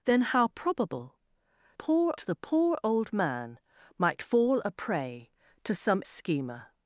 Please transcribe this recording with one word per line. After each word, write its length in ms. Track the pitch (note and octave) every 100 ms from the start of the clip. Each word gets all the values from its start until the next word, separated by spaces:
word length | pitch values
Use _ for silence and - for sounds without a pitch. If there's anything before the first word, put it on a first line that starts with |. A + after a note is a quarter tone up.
Then, 160 | - B3
how 280 | A#3+ B3+ G#3
probable 680 | - F4 F4 A#3 B2+ B2 _ _ _ _ _ _
poor 420 | - - D#4+ E4+ -
the 160 | - E3+
poor 420 | - D#4 E4+ E4
old 280 | A3 A3+ A3
man 460 | G#3 E3 B2 A#2 A#2 _ _ - -
might 240 | E3+ -
fall 420 | - A#3+ A#3+ C4
a 80 | G#3+
prey 580 | - - E3+ C3 A#2+ A#2 _ _ _
to 100 | -
some 280 | G3 - G3 -
schemer! 600 | - - C#3+ B2+ A#2+ - _